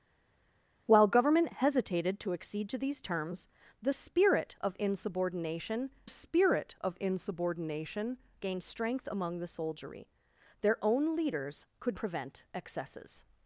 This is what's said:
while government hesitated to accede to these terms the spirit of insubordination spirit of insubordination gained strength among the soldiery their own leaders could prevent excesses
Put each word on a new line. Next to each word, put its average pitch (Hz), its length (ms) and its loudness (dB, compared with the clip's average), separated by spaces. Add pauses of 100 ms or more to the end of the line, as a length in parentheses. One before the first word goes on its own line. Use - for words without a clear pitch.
(880)
while 214 220 10
government 294 420 4
hesitated 202 680 0
to 185 120 -2
accede 208 360 -4
to 254 80 -4
these 269 240 -4
terms 170 480 -4 (340)
the 269 100 2
spirit 349 680 2
of 190 180 -2
insubordination 185 1120 -2 (180)
spirit - 720 0
of 180 200 -4
insubordination 175 1200 -4 (220)
gained 185 240 -4
strength 233 460 -4
among 175 280 -2
the 175 80 -4
soldiery 160 600 -6 (540)
their 214 200 4
own 285 340 2
leaders 156 520 -2 (120)
could 220 200 -4
prevent 165 500 -6 (120)
excesses - 680 -8 (220)